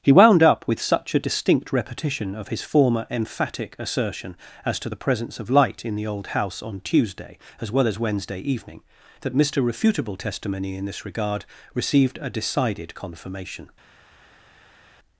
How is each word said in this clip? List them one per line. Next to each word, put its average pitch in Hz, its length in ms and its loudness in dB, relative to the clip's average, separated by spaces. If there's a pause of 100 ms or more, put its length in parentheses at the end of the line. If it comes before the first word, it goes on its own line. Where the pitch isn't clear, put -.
He 139 80 6
wound 190 300 10
up 151 260 6
with - 140 0
such - 320 -2
a 147 60 2
distinct - 520 0
repetition 120 640 -4
of 104 140 -10
his - 160 -6
former 120 480 4
emphatic 117 680 -4
assertion 104 580 -4 (300)
as 120 140 -2
to - 100 -6
the 113 100 -6
presence 117 440 -4
of 107 100 -6
light 127 340 2
in 107 120 -4
the 107 100 -4
old 104 200 -6
house 104 360 -4
on 92 180 -8
Tuesday 101 560 0 (240)
as 104 100 -4
well 123 160 2
as 104 120 -2
Wednesday 104 400 -2
evening 113 420 -6 (400)
that 123 140 -4
Mister 147 260 2
Refutable 120 560 0
testimony 95 600 -6
in 98 80 -6
this 98 200 -8
regard 104 400 -4 (300)
received 131 460 2
a 135 80 -6
decided 107 680 -4
confirmation. 92 760 -12 (1500)